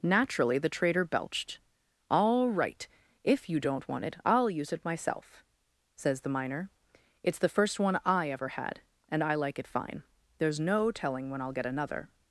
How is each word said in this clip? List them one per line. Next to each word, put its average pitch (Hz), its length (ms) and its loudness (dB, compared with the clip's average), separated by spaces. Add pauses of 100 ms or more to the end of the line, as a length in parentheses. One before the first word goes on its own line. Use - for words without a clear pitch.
Naturally 160 540 4
the 156 120 0
trader 175 360 2
belched. - 540 -6 (500)
"'All 233 400 4
right. 170 380 -2 (360)
If 262 260 2
you 160 100 0
don't 135 280 -2
want 131 180 -4
it - 200 -6
I'll 233 240 6
use 151 240 -4
it 165 120 -8
myself,' - 580 -4 (520)
says 135 260 0
the - 80 -4
miner. 135 420 -4 (500)
'It's 180 160 0
the - 180 0
first 208 240 2
one 196 240 2
I 175 280 2
ever 131 180 -4 (100)
had, - 220 -6 (280)
and 156 140 0
I 151 120 2
like 143 240 -2
it - 80 -10
fine. - 340 -6 (380)
There's 156 200 2
no 214 320 2
telling 135 380 -4
when 135 120 -6
I'll 131 180 -4
get 120 80 -2
another.' 139 440 -4 (200)